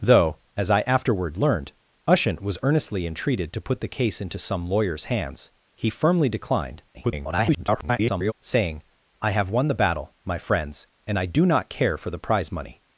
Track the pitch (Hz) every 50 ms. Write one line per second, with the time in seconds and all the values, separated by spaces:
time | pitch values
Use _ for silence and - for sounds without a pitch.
0 | 104 110 123 101 87 80 73 _ _ _ _ - 101 90 104 104 - 123 127 131
1 | - - 110 90 90 82 78 90 127 156 117 80 67 - _ _ _ _ _ _
2 | _ - 180 180 - 110 85 78 98 101 95 - - 135 151 156 - - 107 95
3 | 87 82 80 - - 151 131 98 85 80 - 117 - - 131 - - 104 - -
4 | 127 110 - - 101 85 - 92 - - 98 87 87 87 95 107 110 92 78 76
5 | - - 127 107 82 67 69 - - - _ _ _ _ _ - - 110 - -
6 | - 165 180 175 151 120 104 107 - - 135 101 71 64 73 - _ _ _ -
7 | - - - 73 71 76 80 - - - 151 - - - 214 - - - 123 -
8 | 107 117 101 90 92 107 110 _ - - - 120 101 82 78 76 _ _ _ _
9 | _ _ _ _ - 107 98 107 98 90 101 120 143 151 127 101 107 90 82 76
10 | 71 - _ _ _ 95 87 82 - - 107 87 76 76 76 - - _ _ _
11 | _ - 101 95 92 90 85 147 180 180 160 120 - _ - - 135 101 80 73
12 | - 90 82 82 - - 113 101 87 - 90 80 69 58 - _ _ _ _